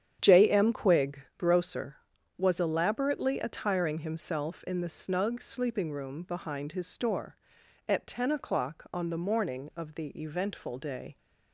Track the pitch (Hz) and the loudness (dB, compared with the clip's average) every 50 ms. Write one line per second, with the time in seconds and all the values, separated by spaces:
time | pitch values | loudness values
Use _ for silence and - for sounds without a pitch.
0 | _ _ _ _ - 202 185 185 208 - 202 202 202 226 220 - - 196 175 151 | _ _ _ _ 8 10 10 10 10 8 6 4 4 4 2 2 4 4 6 6
1 | 139 139 139 139 - _ _ _ 180 170 175 180 170 - - 127 117 135 - _ | 4 0 -4 -12 -18 _ _ _ 2 4 4 4 2 0 -6 -6 -8 -8 -12 _
2 | _ _ _ _ _ _ _ - 185 185 175 - 180 160 156 160 170 190 226 - | _ _ _ _ _ _ _ 0 0 0 2 2 0 0 2 2 2 0 0 0
3 | 277 285 285 - 254 262 269 - - 233 - - - 208 190 185 180 156 151 160 | 0 -2 0 0 -2 -2 -2 -2 -4 -6 -6 -4 -2 -2 0 0 0 0 -2 -4
4 | 147 160 160 160 - - 170 151 147 160 175 - - - 185 180 175 170 - - | -4 -6 -6 -6 -6 -4 -4 -2 -2 -4 -6 -8 -8 -6 -4 -4 -4 -4 -4 -6
5 | - - 185 180 196 226 240 240 - - - 254 247 240 226 214 175 156 147 143 | -4 -2 -2 0 0 -2 -2 -4 -8 -8 -4 -2 -2 -2 0 -2 -2 -2 -4 -6
6 | 135 135 135 156 180 - 175 175 - 170 147 139 143 147 160 185 175 - - - | -6 -6 -8 -8 -6 -6 -6 -6 -4 -6 -6 -4 -6 -6 -6 -6 -6 -6 -6 -2
7 | - 233 202 139 - - - _ _ _ _ _ _ _ _ _ _ - 208 - | -2 0 0 -2 -4 -8 -14 _ _ _ _ _ _ _ _ _ _ -2 -2 -2
8 | _ - - - 247 269 302 285 - - 196 147 127 139 156 - - - - 180 | _ -8 -6 -4 -2 -2 -2 -2 -2 -2 -2 -2 -2 -2 -6 -14 -16 -8 -6 -4
9 | 175 170 165 165 175 196 220 226 208 151 127 127 139 - _ 170 165 151 156 - | -4 -2 -2 -2 -2 0 0 0 0 -2 -4 -8 -8 -10 _ -10 -10 -8 -8 -8
10 | 156 143 - - 156 151 147 175 196 208 - - - 139 120 135 - 147 131 123 | -8 -8 -8 -8 -8 -6 -4 -4 -4 -4 -6 -6 -8 -8 -8 -6 -6 -6 -6 -6
11 | 131 139 139 _ _ _ _ _ _ _ | -8 -12 -14 _ _ _ _ _ _ _